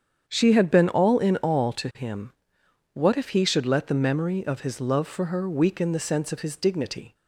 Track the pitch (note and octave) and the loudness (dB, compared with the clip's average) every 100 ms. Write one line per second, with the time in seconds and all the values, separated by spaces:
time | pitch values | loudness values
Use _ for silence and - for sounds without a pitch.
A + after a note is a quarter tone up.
0 | _ _ _ - A#3 A3 F3+ F3+ F3 - | _ _ _ 2 6 6 6 6 4 4
1 | F#3+ A#3+ G3 F#3+ E3 D3+ A#2+ - C3 - | 4 4 2 2 2 2 0 -2 -8 -8
2 | B2 G2+ A#2+ _ _ _ _ _ _ C#3+ | -8 -8 -10 _ _ _ _ _ _ 0
3 | E3 B3 - G3 F#3 D#3 B2+ C#3 - C#3 | 0 0 -2 -2 0 0 0 -2 0 -2
4 | C3+ D3 E3+ F#3+ - C3+ C#3 - B2+ C#3 | 0 -2 -4 -4 -6 -6 -8 -6 -2 -2
5 | D3+ - F3 F3+ F#3+ D3 E3+ - E3+ D#3+ | -2 -6 -6 -4 -4 0 0 0 -2 -2
6 | - D3+ D3 D#3 D#3 - F#3+ F#3 A#2 B2 | -2 -4 -2 -6 -8 -2 -2 -2 -6 -8
7 | A#2 _ | -16 _